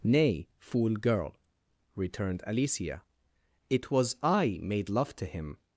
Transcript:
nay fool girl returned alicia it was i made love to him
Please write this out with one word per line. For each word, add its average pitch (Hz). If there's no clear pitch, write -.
nay 117
fool 113
girl 107
returned 95
alicia 104
it 127
was 127
i 151
made 101
love 120
to -
him 78